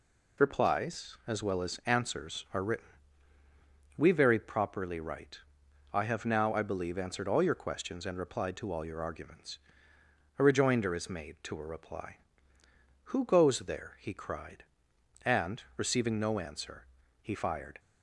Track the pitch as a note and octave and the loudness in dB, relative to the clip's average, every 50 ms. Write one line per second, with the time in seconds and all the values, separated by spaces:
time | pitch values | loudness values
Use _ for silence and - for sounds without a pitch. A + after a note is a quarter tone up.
0 | _ _ _ _ _ _ _ - C#3 C#3 - - A#2+ F2 D2 D2+ A2+ D#3+ E3+ - | _ _ _ _ _ _ _ 4 4 4 6 2 4 4 4 2 -2 -4 -8 -10
1 | - - - - _ - A2+ G2+ A2 G2+ F#2+ F2+ F2+ F2 - - _ A#2 A#2+ B2 | -14 -14 -18 -14 _ -6 -6 -2 -2 -2 -2 0 -2 -4 -6 -6 _ 2 2 2
2 | A#2 - - C#2+ C#2 E2 - - - _ - G2 F#2+ G#2+ A2+ - - - - - | 2 -2 -6 -8 -8 -10 -12 -12 -12 _ -4 -4 -2 -2 -4 -4 -6 -20 -20 -20
3 | _ _ _ _ _ _ - - - - - - _ _ - _ - - - - | _ _ _ _ _ _ -20 -20 -20 -20 -20 -20 _ _ -20 _ -20 -18 -2 4
4 | C3+ F#3 F#3 D3+ C#3+ B2 A2+ G#2+ - - - A2+ G2+ - - G2+ F#2 F2 F2 E2 | 4 4 6 8 6 6 6 4 0 -2 0 0 0 0 -2 -6 -4 -4 -4 -6
5 | D#2 D#2+ D2+ D2 - - - - - - - _ _ _ _ - - - - G2+ | -4 -6 -8 -8 -10 -18 -20 -20 -20 -20 -20 _ _ _ _ -20 -16 -2 -2 0
6 | G#2+ A2+ A#2 G#2+ - A#2 A2+ A2 G#2+ A2 G#2+ G#2+ G#2 G2+ G2+ F#2 F2 E2+ F2 F#2+ | 0 0 -2 -2 0 2 2 4 4 2 2 0 0 0 -2 -2 -2 -2 -2 -2
7 | F2+ F2+ - - G2 F#2+ G#2 C#3+ F#3 F3 C3+ - - - - - - - F2+ F2 | -4 -4 -4 -4 -2 2 2 2 4 2 0 -2 -2 -6 -6 -4 -6 -10 -10 -8
8 | - F#2+ F2+ F#2 F2+ - - A#2+ G2 F#2 F#2 - - G2+ F2 D#2+ D#2 E2 D#2+ D#2+ | -6 -6 -6 -6 -6 -6 -4 -4 -4 -4 -4 -6 -6 -4 -4 -4 -4 -6 -6 -6
9 | E2 E2 E2 - D#2 D#2 E2 - _ - - - _ _ _ _ _ - - _ | -6 -6 -6 -8 -14 -16 -16 -18 _ -16 -16 -16 _ _ _ _ _ -20 -20 _
10 | _ _ _ _ _ _ _ - C#3+ C#3+ C3+ C#3 C#3 C3 B2+ A#2+ G2+ F#2 E2+ F2 | _ _ _ _ _ _ _ 6 6 6 8 6 4 4 4 2 2 0 -2 -2
11 | - - F#2+ E2 D2+ D#2 E2 _ - - G2 D#2 D2+ D#2 E2 D#2+ - - E2 E2 | -4 -6 -8 -10 -10 -12 -16 _ -10 -10 -8 -8 -8 -10 -10 -12 -10 -10 -10 -10
12 | - - - _ _ _ _ _ _ _ _ _ _ _ _ _ _ _ _ _ | -10 -12 -18 _ _ _ _ _ _ _ _ _ _ _ _ _ _ _ _ _
13 | _ - - C4 B3+ - F#3 F3+ E3 C#3 B2 - G2 F2 D#2+ - - - - - | _ -2 -2 -2 2 6 8 8 8 8 6 2 -4 -6 -6 -6 -8 -14 -18 -12
14 | - A2 F#2+ - - - E2 D2+ D2+ D#2 - - - _ _ _ _ _ _ _ | -10 -10 -10 -8 -8 -8 -8 -8 -8 -16 -18 -20 -20 _ _ _ _ _ _ _
15 | _ _ _ - - B2 B2 G#2+ E2+ F2 A2 - - - - - G#2+ - - B2+ | _ _ _ -4 0 2 2 2 2 0 -4 -8 -12 -12 -6 -4 -2 0 2 2
16 | A2+ A#2 A2 G#2+ G#2+ G#2+ A2 G#2 E2 D2+ D2 - - - - - - - - _ | 2 2 0 2 0 0 0 -2 -4 -6 -10 -12 -12 -12 -14 -18 -20 -20 -20 _
17 | _ _ _ _ _ - G#2 - - F#2 E2 D2 C#2 C#2+ - - _ _ _ _ | _ _ _ _ _ -8 -4 -2 -2 -2 -2 -4 -8 -12 -16 -20 _ _ _ _